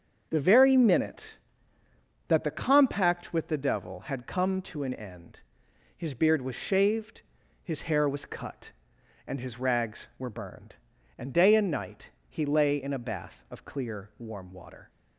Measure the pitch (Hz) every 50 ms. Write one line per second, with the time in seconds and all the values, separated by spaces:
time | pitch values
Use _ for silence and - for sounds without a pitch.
0 | _ _ _ _ _ _ - 151 135 170 208 254 269 269 262 262 247 214 180 139
1 | 110 - - - - - - _ _ _ _ _ _ _ _ _ _ _ _ _
2 | _ _ _ _ _ _ 165 156 - 151 - - - 240 277 285 277 - - 202
3 | 196 175 175 - - - - 165 - - 160 143 131 135 113 101 98 95 92 92
4 | - - 143 127 120 - - 185 185 190 190 190 185 - - 151 139 127 127 -
5 | 107 95 90 85 85 85 - - - _ _ _ _ _ _ _ _ _ _ _
6 | 170 156 131 117 165 156 160 147 127 131 120 - - - 196 190 196 202 220 226
7 | 220 - _ - _ _ _ _ _ _ _ _ _ - 160 - - - 160 151
8 | 151 143 135 143 - - - - 131 104 - _ - - - _ _ _ _ _
9 | _ _ _ _ _ - 135 131 123 127 113 117 131 131 123 120 117 110 101 -
10 | - - _ _ 127 123 104 120 104 95 98 - 98 107 - _ _ _ _ _
11 | _ _ _ - 117 131 120 165 180 208 214 220 208 185 151 110 98 95 104 _
12 | - - _ _ _ _ - - 151 143 147 151 151 143 147 143 - 139 143 127
13 | 120 123 104 87 92 95 - - _ _ 127 - _ - - 143 127 117 107 101
14 | 95 - _ _ 120 110 110 98 90 92 92 90 82 82 82 85 98 _ _ _
15 | _ _ _